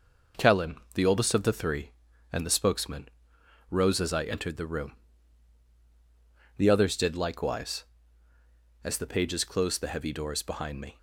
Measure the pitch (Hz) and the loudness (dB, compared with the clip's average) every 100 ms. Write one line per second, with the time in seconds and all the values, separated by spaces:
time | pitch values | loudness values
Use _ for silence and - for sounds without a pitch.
0 | _ _ _ - 120 98 85 - - - | _ _ _ 4 6 6 2 -8 -8 2
1 | 92 98 120 110 107 - 82 73 71 _ | 4 4 2 2 2 0 -4 -4 -8 _
2 | _ _ _ 85 82 - 101 - - 73 | _ _ _ -6 -2 2 2 0 -6 -10
3 | 73 _ _ _ _ - _ 92 95 95 | -14 _ _ _ _ -20 _ 2 2 2
4 | 82 82 76 - 90 82 80 80 - - | 0 -2 -2 -6 -6 -6 -6 -6 -6 -12
5 | _ _ _ _ _ _ _ _ _ _ | _ _ _ _ _ _ _ _ _ _
6 | _ _ _ _ _ - 101 101 98 - | _ _ _ _ _ 2 4 6 4 2
7 | 90 85 85 - 71 64 - - - _ | -2 -2 -4 -2 -4 -4 -6 -10 -12 _
8 | _ _ _ _ _ _ _ _ 85 - | _ _ _ _ _ _ _ _ -8 -6
9 | - 98 90 85 - 95 90 - 80 82 | -2 0 0 -2 -4 0 0 -2 -6 -6
10 | 76 73 76 73 - - 78 69 76 - | -6 -6 -6 -6 -6 -8 -8 -8 -12 -14